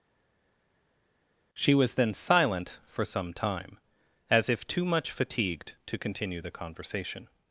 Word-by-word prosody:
She 140 Hz, -, +5 dB
was 135 Hz, -4 st, +4 dB
then 115 Hz, -5 st, +2 dB
silent 135 Hz, -, +3 dB
for -, -, -3 dB
some 85 Hz, -2 st, -4 dB
time, -, -, -4 dB, 0.5 s
as 115 Hz, +1 st, +6 dB
if 120 Hz, -4 st, 0 dB
too 180 Hz, 0 st, -1 dB
much 165 Hz, -4 st, +1 dB
fatigued 105 Hz, -, -2 dB
to -, -, -5 dB
continue 90 Hz, -4 st, -4 dB
the 85 Hz, -, -9 dB
conversation. 80 Hz, -2 st, -7 dB
115 Hz, 130 wpm, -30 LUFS, 90-140 Hz, 0.5 s, as